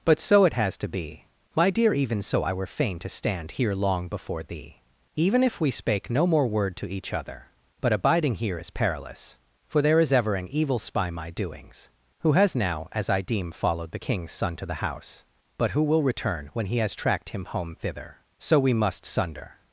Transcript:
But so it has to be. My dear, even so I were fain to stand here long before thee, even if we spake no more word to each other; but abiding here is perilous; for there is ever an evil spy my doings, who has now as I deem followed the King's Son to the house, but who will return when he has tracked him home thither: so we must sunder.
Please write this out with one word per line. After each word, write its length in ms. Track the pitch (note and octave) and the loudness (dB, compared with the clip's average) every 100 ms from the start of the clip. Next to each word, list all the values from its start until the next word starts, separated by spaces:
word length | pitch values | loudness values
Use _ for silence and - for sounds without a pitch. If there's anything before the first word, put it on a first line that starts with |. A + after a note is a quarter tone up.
But 160 | - D#3 | 4 2
so 260 | - G#3 | 6 6
it 80 | F#3 | 6
has 240 | B2 G2+ - | 4 0 0
to 100 | F#2 | -4
be. 400 | F#2 D2+ D2+ _ _ _ | -4 -6 -12 _ _ _
My 140 | - F#3 | 2 2
dear, 240 | F#3+ A3+ | 4 4
even 280 | C#3+ B2 G#2+ | 4 0 0
so 220 | - A2 | 2 2
I 100 | D#2+ | 0
were 120 | F#2+ | -2
fain 320 | F#2+ - B2 F2 | -4 -2 -2 -2
to 100 | F2+ | -4
stand 420 | - - F#2 E2 | -2 -2 -2 -6
here 240 | - A#2 | -2 0
long 320 | G2 G2 F2+ F2 | 2 2 0 -2
before 340 | G2+ - E2 | -6 -4 -6
thee, 400 | E2 E2 - - _ _ _ | -6 -10 -12 -20 _ _ _
even 280 | - F3 B3 | 0 2 4
if 180 | B3+ - | 2 2
we 80 | D3+ | 0
spake 400 | - - G2+ - | 0 0 -2 0
no 160 | A#2+ | 0
more 220 | F3 D#3 B2+ | 2 2 2
word 280 | G#2+ G2 F2+ | 0 0 -4
to 120 | F2+ | -6
each 240 | F#2+ - | -6 -4
other; 360 | D#2+ C#2 B1+ - _ _ _ | -6 -6 -14 -18 _ _ _
but 120 | B2+ | 0
abiding 420 | G#2+ C3+ E3+ D3+ | 2 2 2 0
here 220 | F2+ A2+ E2+ | -2 -4 -4
is 140 | - | -6
perilous; 640 | - G#2+ D2+ C2+ A1 - - _ _ _ | -2 -2 -2 -8 -12 -12 -14 _ _ _
for 120 | D3+ | 2
there 200 | C#3+ D#3+ | 4 4
is 120 | D3+ | 4
ever 220 | C3 G#2+ | 4 2
an 140 | F#2+ F#2 | -2 -2
evil 320 | D3 D3 A#2+ | -2 0 0
spy 320 | - A2 F2+ | 0 -2 -2
my 180 | E2+ E2 | -4 -6
doings, 640 | E2 F#2 C#2+ - - - _ _ _ | -4 -6 -6 -16 -20 -20 _ _ _
who 100 | D#3+ | 2
has 240 | D3 G3+ | 4 4
now 320 | B2+ F#2+ D#2 D#2 | 4 0 -2 -4
as 180 | A2 G#2 | -4 0
I 100 | G2 | 0
deem 300 | F#2 A2 F2 | 0 -2 -2
followed 400 | - G2 E2+ E2 | -2 0 0 -4
the 80 | F#2+ | -6
King's 340 | - G#2 E2 | -4 -4 -2
Son 240 | - F#2 | -2 -2
to 100 | E2 | -4
the 140 | E2+ D#2+ | -6 -4
house, 460 | F2+ C#2+ - - _ _ _ - | -4 -6 -10 -14 _ _ _ -2
but 140 | A2+ | 0
who 120 | A2 | 0
will 180 | D3+ D#3+ | 2 2
return 480 | C#3 - G#2+ E2 C#2+ | 2 0 -2 -4 -6
when 140 | A#2 G2 | -4 -2
he 100 | A#2+ | 0
has 180 | G#2+ | 0
tracked 360 | - C3 G2 - | 0 0 0 -2
him 120 | G2+ | -8
home 320 | F2+ G2 E2 | -4 -4 -4
thither: 440 | E2 F#2+ D2+ - - _ _ | -4 -6 -6 -14 -18 _ _
so 200 | - D3+ | 2 4
we 160 | C3 | 6
must 320 | A#2 G#2 - | 4 2 0
sunder. 520 | - - F2 D2+ - - _ | -2 0 -2 -6 -14 -20 _